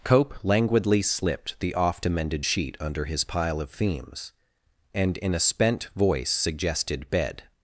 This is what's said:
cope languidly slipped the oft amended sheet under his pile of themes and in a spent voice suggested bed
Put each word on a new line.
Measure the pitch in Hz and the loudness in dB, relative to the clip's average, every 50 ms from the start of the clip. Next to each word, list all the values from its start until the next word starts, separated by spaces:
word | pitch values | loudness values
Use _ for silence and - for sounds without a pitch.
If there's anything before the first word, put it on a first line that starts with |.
| - | 4
cope | - 127 131 143 139 - - - | 6 6 6 6 2 -4 -4 2
languidly | 95 101 107 117 107 113 113 92 104 104 104 98 | 2 4 4 4 4 2 2 4 4 2 2 2
slipped | - - - 95 87 71 - - - - _ | -2 -2 0 0 -2 -2 -2 -6 -12 -6 _
the | - 90 - | -4 -2 0
oft | 90 90 87 85 - - | 2 0 0 0 0 -2
amended | 90 85 82 80 78 78 76 69 | 0 0 0 0 -2 -2 -4 -2
sheet | - - - 78 65 - - | -2 -2 -2 -2 -4 -6 -8
under | 78 78 73 76 73 | -6 -6 -4 -4 -4
his | 73 80 76 - | -4 -4 -4 -4
pile | - - 87 82 82 78 78 | -2 -2 -2 0 0 -2 -2
of | 76 71 | -4 -8
themes | - - 107 101 82 65 62 - - - - - _ _ _ _ _ _ _ _ _ _ _ _ | -4 -2 -2 0 0 -4 -8 -12 -14 -14 -14 -16 _ _ _ _ _ _ _ _ _ _ _ _
and | - 104 95 95 87 | -2 0 0 0 0
in | - - 95 90 | 0 -2 -2 0
a | 82 | 2
spent | - - - - 113 113 120 - - - - | 0 0 2 2 2 2 2 0 -6 -12 0
voice | 95 101 95 80 65 62 - | 2 4 4 4 2 0 -4
suggested | - - - 85 78 78 92 85 76 - - - 78 67 67 _ | -4 -2 -2 -4 -2 -2 -2 -2 -2 -2 -4 -4 -4 -6 -4 _
bed | - 90 76 53 50 - - _ _ _ | 0 0 0 -2 -6 -12 -18 _ _ _